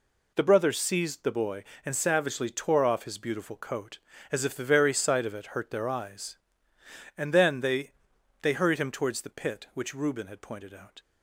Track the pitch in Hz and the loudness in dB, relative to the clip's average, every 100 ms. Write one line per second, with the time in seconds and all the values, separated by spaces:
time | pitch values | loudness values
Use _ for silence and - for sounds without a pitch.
0 | _ _ _ - 151 196 160 - - 180 | _ _ _ 0 6 8 6 0 -2 0
1 | 165 - 135 113 107 98 - - - 131 | -2 -2 -2 -2 -2 -4 -12 -12 -6 -2
2 | 175 160 139 - 120 - - 151 131 113 | 2 2 0 -4 -4 -4 2 4 4 2
3 | - 101 117 107 - 107 - 117 101 - | -4 -8 -6 -6 -8 -14 -8 -8 -8 -20
4 | _ - - 139 135 - 127 147 143 131 | _ -20 -6 -2 -2 -4 4 6 6 2
5 | - 131 113 104 - 127 110 113 117 127 | 2 0 0 -8 -8 -8 -6 -6 -4 -4
6 | 101 101 - - _ _ _ _ - - | -8 -12 -16 -16 _ _ _ _ -20 -20
7 | - - 147 170 175 135 131 131 139 _ | -18 -8 2 6 6 2 0 0 -2 _
8 | _ _ _ _ 151 135 175 156 135 - | _ _ _ _ -2 2 0 0 -4 -2
9 | 135 113 - - 151 104 - - 120 135 | -4 -4 -12 -6 -6 -6 -12 -8 -8 -4
10 | 147 123 95 104 - 107 98 95 98 - | -4 -4 -12 -16 -14 -14 -14 -18 -20 -20
11 | _ _ | _ _